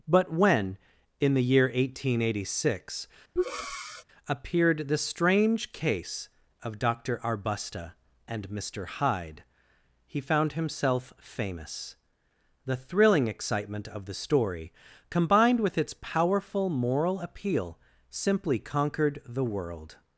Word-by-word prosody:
But 185 +2 +5
when, 160 - +4 0.4
in 140 -2 +4
the 130 - +4
year 130 +1 +6
eighteen 130 -1 0
eighty 105 -4 +1
six, - - -8 1.2
appeared 165 -4 +2
the 150 +1 +2
Strange 205 +9 +3
Case 150 - -3 0.3
of 110 -3 -8
Doctor 115 +1 -1
Arbusta 105 -6 -4 0.4
and 105 -4 -7
Mister 105 -1 -6
Hyde, 80 -4 -2 0.6
he 145 - -5
found 150 +2 +2
himself 145 -5 -1
famous; 90 - -7 0.7
the 130 0 -1
thrilling 170 - +5
excitement 105 -1 -4
of 105 -2 -10
the 100 0 -9
story, 95 - -1 0.3
combined 210 +8 +5
with 195 -6 0
its 155 - 0
powerful 195 +3 0
moral 150 +6 0
appeal, 175 - -4 0.3
simply 195 - 0
conquered 145 0 -1
the 130 +1 -3
world. 85 -8 -6
135 Hz, 115 wpm, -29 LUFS, 105-165 Hz, 1.2 s, year